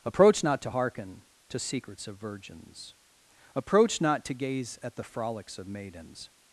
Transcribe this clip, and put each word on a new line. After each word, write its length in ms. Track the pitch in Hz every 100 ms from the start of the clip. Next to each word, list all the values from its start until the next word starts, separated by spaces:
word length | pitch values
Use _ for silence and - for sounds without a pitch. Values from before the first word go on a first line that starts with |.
Approach 400 | 120 - 202 202
not 180 | 160 135
to 80 | 120
hearken 540 | 127 127 - 95 90 - _ _
To 100 | 127
secrets 480 | - 131 - 98 -
of 100 | 101
virgins. 800 | 107 101 98 82 82 - - - _ _ _ - -
Approach 440 | 139 - 202 226 -
not 240 | 156 139
to 80 | -
gaze 460 | 127 135 131 120 -
at 140 | 123
The 80 | -
frolics 540 | 110 - 113 110 - -
of 100 | 95
maidens. 640 | 101 98 85 71 65 - _ _